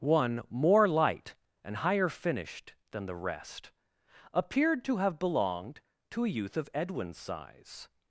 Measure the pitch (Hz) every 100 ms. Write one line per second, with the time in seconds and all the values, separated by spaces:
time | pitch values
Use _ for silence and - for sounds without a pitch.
0 | 139 156 120 117 - 123 156 208 208 156
1 | 143 87 - - _ _ - 104 165 202
2 | 180 - 175 120 80 - - - _ 107
3 | 98 87 90 76 - - - _ _ _
4 | _ - - 170 180 262 311 294 262 214
5 | 190 156 180 147 95 87 98 - _ _
6 | _ - 240 123 98 165 139 143 175 160
7 | 90 - - 82 62 65 - - - _
8 | _